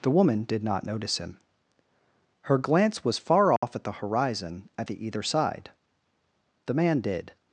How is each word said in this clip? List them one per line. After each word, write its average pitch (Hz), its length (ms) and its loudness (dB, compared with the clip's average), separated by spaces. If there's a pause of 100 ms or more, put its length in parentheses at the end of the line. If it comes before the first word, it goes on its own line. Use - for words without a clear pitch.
The 131 100 2
woman 139 340 4
did 110 180 -4
not 104 220 -2
notice 104 320 -4
him. 87 200 -10 (1040)
Her 139 140 4
glance 175 460 2
was 117 160 0
far 185 340 4
off 120 240 -2
at 113 80 -8
the 104 80 -6
horizon 101 840 -4
at 113 120 -6
the 107 180 -8
either 107 180 -6
side. - 480 -2 (960)
The 127 80 -4
man 160 260 2
did. 98 320 -6 (200)